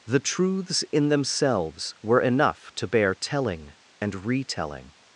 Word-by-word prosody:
The 130 +5 +2
truths 185 +2 0
in 145 -1 +3
themselves 135 - 0
were 120 +4 +5
enough 130 +4 +2
to - - -4
bear 100 -3 +3
telling 100 - -4 0.3
and 105 -1 -3
retelling. 80 - -4
125 Hz, 130 wpm, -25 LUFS, 95-145 Hz, 0.3 s, were